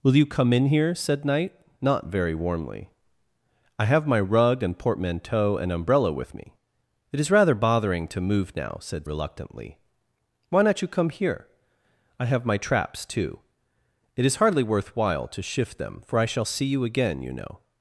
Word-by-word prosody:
'Will 135 -1 +5
you 150 +1 +8
come 130 -4 +1
in 125 +3 +4
here?' 155 +4 +3
said 145 -4 -2
Knight, 155 +6 0 0.3
not 140 +1 +1
very 90 -5 -1
warmly. 85 -1 -5 0.9
'I - - +1
have 150 +6 +3
my 120 -5 +4
rug 115 +4 +3
and 90 -2 -3
portmanteau 100 +4 -1
and 90 0 -3
umbrella 120 - +2
with 65 -4 -8
me: - - -17 0.6
it 145 - -4
is 150 - 0
rather 200 -7 +7
bothering 105 -7 +1
to 95 - -7
move 95 -1 -1
now,' - - -6
said 75 0 -9
Reluctantly. 75 0 -9 0.7
'Why 190 +3 +4
not 205 -2 +3
you 185 - -2
come 170 -2 0
here?' 145 - -4 0.7
'I 125 - -3
have 125 -2 0
my 105 -3 +2
traps - - -2
too. - - -5 0.8
It 125 - +1
is 135 0 +3
hardly 215 - +4
worth 105 -3 -2
while - - -1
to - - -10
shift - - -4
them, - - -9
for 115 - -2
I 115 - +4
shall 115 -1 -2
see 135 +4 -1
you 135 -3 0
again, 115 - -1
you 65 0 -9
know. 65 - -12
120 Hz, 185 wpm, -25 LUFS, 95-140 Hz, 0.9 s, you